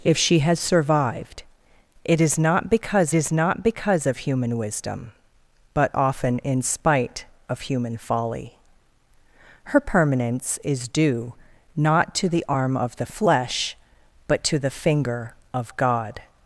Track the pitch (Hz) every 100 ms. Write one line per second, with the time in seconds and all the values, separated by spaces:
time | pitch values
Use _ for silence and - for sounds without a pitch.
0 | - 156 - 170 151 170 - 175 147 151
1 | 127 156 - - - _ _ _ _ -
2 | - 165 160 - 160 180 - 226 - 208
3 | 165 165 151 160 165 - 226 - 214 180
4 | 143 120 - 131 120 117 107 - 104 101
5 | 117 _ _ _ _ _ _ 147 143 -
6 | 135 131 127 123 143 131 - - 165 143
7 | 120 - - _ - 123 - 131 120 113
8 | - 117 117 117 110 _ _ _ _ _
9 | _ _ _ _ - - - 285 - 190
10 | 151 131 120 123 - - - 135 120 156
11 | 156 117 117 - - - _ 156 151 160
12 | - - 185 165 - 135 131 131 120 -
13 | 135 - 214 139 123 - - - _ _
14 | _ _ - 147 - 151 135 - 170 151
15 | 127 120 117 - _ 127 120 - 131 120
16 | 107 - - _